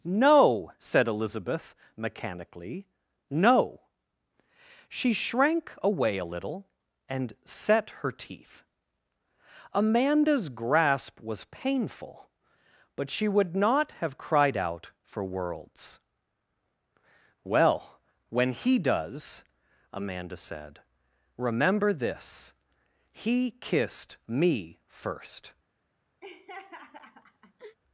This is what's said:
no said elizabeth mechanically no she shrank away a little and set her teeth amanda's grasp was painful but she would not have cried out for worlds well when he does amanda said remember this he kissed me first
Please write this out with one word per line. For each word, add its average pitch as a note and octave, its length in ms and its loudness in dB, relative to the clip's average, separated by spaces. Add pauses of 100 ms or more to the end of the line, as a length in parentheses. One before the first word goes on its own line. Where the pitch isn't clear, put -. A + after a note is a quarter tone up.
no F#3 760 6
said B2+ 280 2
elizabeth A2 680 -4 (200)
mechanically G#2 920 -8 (420)
no F3 520 2 (1080)
she - 240 -2
shrank D4 600 0 (100)
away C3+ 340 2
a F2+ 80 -2
little G2 420 -8 (400)
and C3 260 -4 (120)
set - 560 0
her C3 100 -2
teeth - 520 -18 (1080)
amanda's B3+ 760 2
grasp C3+ 720 0
was G#2+ 240 -6
painful - 840 -6 (680)
but C#3 140 -4
she - 180 -2
would F#3+ 280 2
not B3 380 2
have C#3+ 240 -6
cried C#3+ 400 4
out E2+ 340 -4 (120)
for - 200 -8
worlds F2+ 760 -6 (1400)
well A#2 580 2 (280)
when B2 240 2
he B3 260 2
does A2 640 -4 (500)
amanda F2+ 440 -8
said D2+ 440 -14 (560)
remember D#3+ 560 0
this - 600 -8 (580)
he B3 400 -2
kissed - 720 -4
me A#2 640 0
first - 680 -12 (2500)